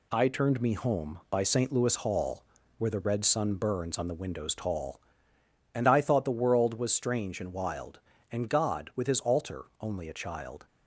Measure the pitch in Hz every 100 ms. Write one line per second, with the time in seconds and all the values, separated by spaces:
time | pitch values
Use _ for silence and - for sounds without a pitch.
0 | _ 113 131 - 139 127 120 104 127 95
1 | 78 - _ 95 98 131 131 131 120 -
2 | 113 95 69 58 _ _ _ _ 113 101
3 | 98 104 101 113 104 95 107 95 85 82
4 | 87 82 95 82 76 - - 78 67 -
5 | _ _ _ _ _ _ _ 117 123 139
6 | 147 139 135 117 123 123 117 113 120 -
7 | 127 123 98 87 92 92 92 82 64 -
8 | _ _ _ 117 113 147 156 78 73 -
9 | 123 127 117 135 - 69 - _ 110 98
10 | 80 - 92 80 65 73 - _